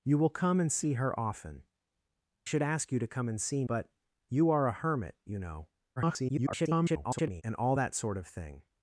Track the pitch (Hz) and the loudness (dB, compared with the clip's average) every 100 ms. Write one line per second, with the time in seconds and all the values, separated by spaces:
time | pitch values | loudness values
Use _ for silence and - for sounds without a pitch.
0 | 135 147 160 - 180 185 165 - 156 123 | 4 4 4 2 2 4 2 2 0 0
1 | 131 - 110 101 80 69 - _ _ _ | 0 0 -2 -4 -10 -14 -18 _ _ _
2 | _ _ _ _ - 151 135 156 - 123 | _ _ _ _ -2 0 0 -2 -2 -2
3 | 113 131 120 110 - 139 123 113 - _ | -2 -2 -2 -2 -2 -2 0 -2 -4 _
4 | _ _ _ 123 165 151 131 110 160 147 | _ _ _ 2 4 4 2 0 -2 -2
5 | 87 - - 101 87 78 78 _ _ - | -4 -10 -10 -8 -6 -10 -14 _ _ -2
6 | 165 - 131 135 127 - 160 165 165 160 | -2 0 -2 0 0 0 0 2 2 0
7 | 120 - 156 87 113 - 123 139 127 - | -2 -2 -2 -2 -6 -2 2 2 0 -2
8 | 113 98 90 - 78 69 _ _ | -2 -4 -6 -10 -10 -12 _ _